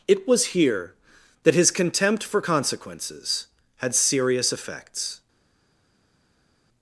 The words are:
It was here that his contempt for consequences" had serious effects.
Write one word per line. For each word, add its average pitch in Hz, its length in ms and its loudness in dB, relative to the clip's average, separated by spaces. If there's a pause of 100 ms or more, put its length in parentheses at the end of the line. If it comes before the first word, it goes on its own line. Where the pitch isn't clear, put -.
It - 200 2
was 247 200 2
here 120 480 0 (480)
that 160 100 6
his 170 180 4
contempt 196 520 0
for - 180 -2
consequences" 104 1080 -4 (300)
had 127 180 -4
serious 127 560 0
effects. - 720 -10 (1600)